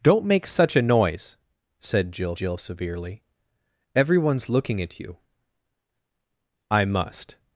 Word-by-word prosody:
"Don't 220 +1 +6
make 200 -2 +2
such 170 -3 +3
a - - +7
noise!" 115 -7 +1 0.4
said 90 -2 -1
Jill 90 -1 -5
Jill 90 0 -5
severely. 90 +2 -9 0.7
"Everyone's 145 -3 +3
looking 125 -4 0
at 90 +2 -8
you." 90 -1 -13 1.5
"I 105 -2 +4
must! 95 -3 -5
100 Hz, 120 wpm, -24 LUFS, 90-135 Hz, 1.5 s, a